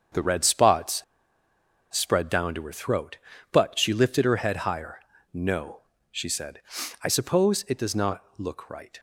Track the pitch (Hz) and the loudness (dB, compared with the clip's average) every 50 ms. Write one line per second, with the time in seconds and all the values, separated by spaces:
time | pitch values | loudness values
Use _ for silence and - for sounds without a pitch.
0 | _ _ - 92 85 92 90 87 - - - - 120 110 87 82 82 - - - | _ _ -4 -2 0 0 0 2 2 0 4 6 6 6 6 4 0 -6 -8 -8
1 | - _ _ _ _ _ _ _ _ _ _ _ _ _ _ _ _ _ - - | -8 _ _ _ _ _ _ _ _ _ _ _ _ _ _ _ _ _ -6 -6
2 | - - 107 90 85 80 90 90 87 85 82 82 78 76 71 - - - 117 87 | 0 0 0 0 0 0 0 0 0 -2 -4 -6 -10 -10 -14 -10 -4 -2 -2 -2
3 | 73 - - - _ - - - - _ - 139 104 - - - - 117 107 107 | -2 -8 -18 -20 _ -20 -20 -20 -18 _ 4 4 4 4 0 -2 0 0 4 2
4 | 131 - - - 127 127 120 107 - 107 98 87 - 98 87 80 80 - - - | 2 4 4 2 2 2 2 2 0 -2 -2 -2 -2 -2 -2 -4 -6 -10 -14 -18
5 | _ _ _ _ _ _ - 87 90 98 95 82 73 71 - - _ _ _ _ | _ _ _ _ _ _ -8 -4 -2 0 0 -2 -4 -8 -14 -18 _ _ _ _
6 | _ _ - - - 85 - - 80 71 - - _ - - - - - - _ | _ _ -12 -10 -6 -6 -6 -6 -8 -12 -14 -18 _ -14 -12 -10 -10 -10 -12 _
7 | - - - - - - - 180 190 208 202 - - - 131 - 117 101 - 107 | -4 -2 0 0 0 2 2 4 4 4 2 0 -2 -4 -4 -2 -2 -2 0 0
8 | 101 101 95 - _ _ _ - 95 87 80 - - - - - - _ - - | 0 0 0 -4 _ _ _ -8 -8 -8 -8 -8 -14 -14 -14 -16 -16 _ -20 -20